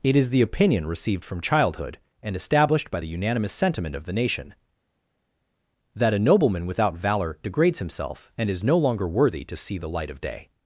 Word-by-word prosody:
It 135 0 +3
is 135 -3 +4
the 130 -1 +4
opinion 115 - +2
received 85 +3 -2
from 90 -2 -9
childhood - - 0 0.2
and 105 -3 -5
established 150 +9 +3
by 90 - -5
the 80 - -8
unanimous 105 +6 -2
sentiment 90 - 0
of 75 - -13
the 90 - -8
nation, 120 +3 -2 1.4
that 115 -3 +2
a - - 0
nobleman 100 - +4
without 90 -1 -1
valor 100 -3 -2
degrades 165 +3 +2
himself 85 -5 -5
and 115 -2 -2
is 95 -2 -3
no 165 +6 +4
longer 120 - 0
worthy 85 - +1
to - - -10
see 100 - 0
the 80 -3 -9
light 80 -2 -5
of - - -13
day. - - -9
105 Hz, 190 wpm, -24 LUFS, 85-130 Hz, 1.4 s, is